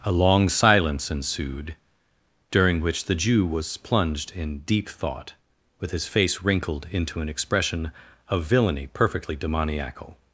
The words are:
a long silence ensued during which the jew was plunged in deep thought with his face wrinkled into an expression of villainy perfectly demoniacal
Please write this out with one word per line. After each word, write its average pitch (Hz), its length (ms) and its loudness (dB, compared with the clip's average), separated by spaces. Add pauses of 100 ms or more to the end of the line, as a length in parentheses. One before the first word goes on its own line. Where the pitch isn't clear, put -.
a 104 80 0
long 92 380 6
silence 90 640 4
ensued 71 640 -6 (760)
during 90 320 4
which 82 240 -2
the 95 100 0
jew 101 300 2
was 80 320 -4
plunged 82 540 -2
in 76 280 -6
deep 101 300 0
thought - 440 -8 (460)
with 92 120 -6
his 85 160 -6
face - 340 0
wrinkled 87 500 -2
into 87 280 -4
an 78 80 -4
expression 80 640 -4 (380)
of 87 160 0
villainy 80 420 2
perfectly - 480 -2
demoniacal 76 840 -4 (140)